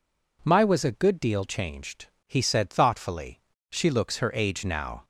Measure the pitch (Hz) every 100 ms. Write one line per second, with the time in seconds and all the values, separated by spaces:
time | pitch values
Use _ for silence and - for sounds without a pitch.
0 | _ _ _ _ 151 180 220 170 139 107
1 | 190 180 120 101 95 - 90 71 - -
2 | - _ _ 135 120 117 98 - 131 113
3 | - 85 65 - _ _ _ - 175 120
4 | 92 - 113 123 101 92 95 78 67 55